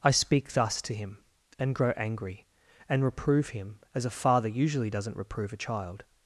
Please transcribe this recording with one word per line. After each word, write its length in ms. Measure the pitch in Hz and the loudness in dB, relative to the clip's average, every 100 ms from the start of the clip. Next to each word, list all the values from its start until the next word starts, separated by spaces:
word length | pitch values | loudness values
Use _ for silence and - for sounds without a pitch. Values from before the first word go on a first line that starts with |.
I 80 | 143 | 4
speak 420 | 135 - 143 - | 2 2 0 2
thus 280 | 131 110 - | 0 0 -2
to 120 | - | -6
him 280 | 104 101 101 _ _ _ - | -8 -8 -12 _ _ _ -4
and 160 | 131 | -2
grow 160 | 131 123 | 2 2
angry 520 | - 110 113 98 101 _ _ _ _ - | 2 -4 -4 -6 -10 _ _ _ _ -2
and 140 | 135 | 2
reprove 460 | 131 - - 143 147 | 2 0 2 4 2
him 300 | 107 98 107 _ | -6 -10 -14 _
as 120 | 131 | -4
a 40 | 120 | -4
father 380 | - 131 123 110 | 0 4 4 4
usually 420 | 117 151 147 110 | 0 0 2 0
doesn't 260 | 104 104 | -2 -4
reprove 380 | 98 95 - 101 | -8 -8 -6 -6
a 40 | 104 | -6
child. 460 | - 110 87 101 - _ | -6 -4 -6 -10 -16 _